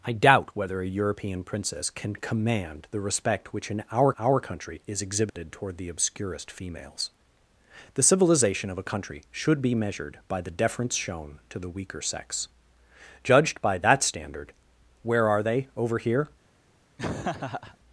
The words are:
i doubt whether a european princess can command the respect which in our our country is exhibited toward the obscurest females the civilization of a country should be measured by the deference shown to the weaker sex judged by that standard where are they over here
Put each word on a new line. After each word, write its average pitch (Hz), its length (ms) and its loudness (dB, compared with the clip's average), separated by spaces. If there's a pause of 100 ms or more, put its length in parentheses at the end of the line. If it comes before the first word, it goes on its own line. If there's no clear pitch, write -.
i 123 100 -2
doubt 117 420 8
whether 95 260 -2
a 92 60 -4
european 98 560 -2
princess 92 480 -6
can 107 240 -6
command 107 760 -2
the 104 120 -6
respect 98 520 -2
which 104 160 -8
in 104 220 -6
our 131 280 4
our 131 200 4
country 85 480 -8
is 98 140 -6
exhibited 98 520 -4
toward 92 260 -10
the 92 100 -8
obscurest 85 640 -6
females 76 600 -10 (840)
the 135 80 2
civilization 165 680 4
of 90 80 -6
a 95 120 -10
country 92 340 -6 (100)
should 151 300 0
be 123 120 2
measured 101 440 -4 (100)
by 92 140 -2
the 90 80 -8
deference 113 440 0
shown 78 440 -6 (100)
to - 100 -10
the 90 120 -8
weaker 92 320 -8
sex - 460 -6 (760)
judged 143 400 6
by 98 160 2
that 110 240 6
standard 73 500 -6 (500)
where 117 260 4
are 104 140 4
they 120 340 0
over 117 220 0
here 123 320 0 (1600)